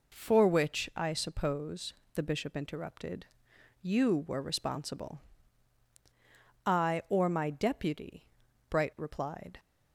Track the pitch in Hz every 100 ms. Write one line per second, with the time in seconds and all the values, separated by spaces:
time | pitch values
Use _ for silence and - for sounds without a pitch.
0 | _ - - 220 202 170 151 - - -
1 | 165 160 - - 151 143 151 175 - -
2 | _ - 151 151 151 147 143 151 160 -
3 | - - - _ _ - - _ 180 214
4 | 254 160 156 131 151 - 139 131 - 135
5 | - 151 - - _ _ _ _ _ _
6 | _ _ _ - _ _ - 180 165 165
7 | - 196 180 165 151 143 220 277 170 151
8 | - - _ _ _ _ _ 160 156 -
9 | 151 - 143 - - - _ _ _